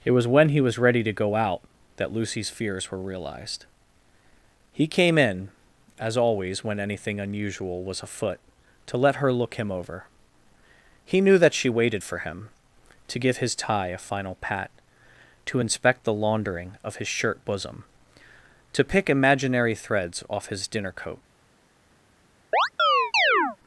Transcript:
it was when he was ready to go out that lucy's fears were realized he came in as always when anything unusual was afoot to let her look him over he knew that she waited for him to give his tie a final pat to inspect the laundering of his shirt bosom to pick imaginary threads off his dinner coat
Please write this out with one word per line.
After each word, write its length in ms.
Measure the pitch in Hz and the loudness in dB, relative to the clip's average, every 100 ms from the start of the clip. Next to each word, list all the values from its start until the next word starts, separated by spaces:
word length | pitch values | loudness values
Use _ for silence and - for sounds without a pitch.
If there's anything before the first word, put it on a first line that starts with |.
it 80 | 120 | 4
was 160 | 123 120 | 2 6
when 220 | 139 156 | 6 6
he 120 | 147 | 6
was 180 | 131 113 | 2 4
ready 240 | 123 120 | 4 4
to 100 | 113 | 0
go 220 | 101 104 | 0 0
out 260 | 107 107 87 - _ _ - | 0 0 -2 -8 _ _ -6
that 160 | 80 | -4
lucy's 360 | 110 110 117 101 | -2 -4 -6 -8
fears 420 | - 110 92 - | -6 -6 -6 -8
were 80 | 95 | -8
realized 640 | 95 92 73 - - - - _ _ _ _ _ _ _ _ _ _ | -8 -8 -10 -12 -12 -12 -14 _ _ _ _ _ _ _ _ _ _
he 140 | - 156 | -2 0
came 300 | - 175 160 | 2 4 4
in 320 | 123 92 98 _ _ _ _ - | 2 0 -10 _ _ _ _ -8
as 180 | 113 117 | -4 0
always 460 | 117 104 92 98 | 2 0 -2 -6
when 160 | 113 104 | -6 -6
anything 400 | 101 101 - 104 | -6 -6 -6 -6
unusual 640 | 101 104 104 92 95 90 | -6 -6 -6 -6 -8 -8
was 180 | 92 92 | -8 -10
afoot 380 | 98 - 104 87 _ _ _ _ - | -12 -6 -6 -6 _ _ _ _ -8
to 100 | 123 | 0
let 200 | 139 135 | 2 2
her 140 | 139 | 0
look 240 | 123 117 | 0 -2
him 160 | - 104 | -4 -6
over 320 | 92 82 90 - _ _ _ _ _ _ _ _ _ | -6 -8 -14 -16 _ _ _ _ _ _ _ _ _
he 160 | - 185 | -2 2
knew 160 | 196 190 | 6 8
that 160 | 160 | 6
she 160 | - 131 | 4 0
waited 340 | 117 117 107 | 2 0 0
for 180 | - 78 | -6 -8
him 240 | 82 87 110 _ _ _ _ - - | -8 -12 -16 _ _ _ _ -20 -10
to 120 | 127 | -2
give 180 | 127 123 | 0 0
his 180 | 120 - | -4 -4
tie 340 | - 104 92 | -2 -2 -2
a 80 | 90 | -8
final 400 | - 101 95 92 | -8 -6 -6 -10
pat 300 | - 98 95 _ _ _ - - - _ - | -6 -6 -8 _ _ _ -20 -20 -20 _ -4
to 120 | 131 | -2
inspect 460 | 117 - 123 127 | 0 2 2 2
the 100 | - | -2
laundering 580 | 104 107 110 101 87 90 110 | 0 0 0 -2 -6 -10 -12
of 120 | - - | -12 -8
his 120 | 104 | -8
shirt 360 | - 117 - | -2 -2 -4
bosom 400 | - 101 - - - _ _ - - - _ _ _ | -6 -6 -6 -14 -20 _ _ -20 -20 -20 _ _ _
to 100 | - | 0
pick 260 | 135 190 190 | 2 2 2
imaginary 640 | 139 135 139 131 123 117 | 4 4 4 2 2 0
threads 480 | 107 - 107 87 - - | -2 -2 -2 -2 -8 -8
off 220 | 104 - | -8 -6
his 180 | 98 - | -8 -6
dinner 240 | 110 95 | -6 -6
coat 260 | - - - _ _ _ _ _ _ _ _ _ _ _ _ _ - 960 - 605 523 480 906 - - 762 622 | -10 -12 -14 _ _ _ _ _ _ _ _ _ _ _ _ _ 0 0 2 4 4 2 4 6 6 4 -2